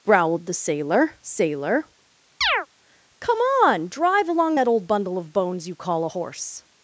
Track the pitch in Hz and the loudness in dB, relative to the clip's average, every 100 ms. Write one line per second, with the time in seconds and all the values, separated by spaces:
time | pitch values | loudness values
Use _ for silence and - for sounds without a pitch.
0 | - 196 165 165 170 175 - 147 147 202 | 4 4 4 0 -4 -6 -4 -4 0 2
1 | 311 - - - 165 143 147 254 - _ | 2 -2 -14 -2 -2 0 -2 -2 -2 _
2 | _ _ _ _ 880 480 - _ _ _ | _ _ _ _ -2 -2 -4 _ _ _
3 | _ _ - 453 494 539 392 185 175 262 | _ _ -2 0 2 4 4 4 -4 -2
4 | 349 392 339 330 320 302 254 226 175 208 | 2 2 0 0 2 2 2 0 0 -2
5 | 190 180 165 196 180 180 165 170 - 165 | -2 -6 -2 -2 -2 -4 -8 -8 -4 -2
6 | 165 180 160 - - - _ _ | -2 -4 -8 -10 -14 -14 _ _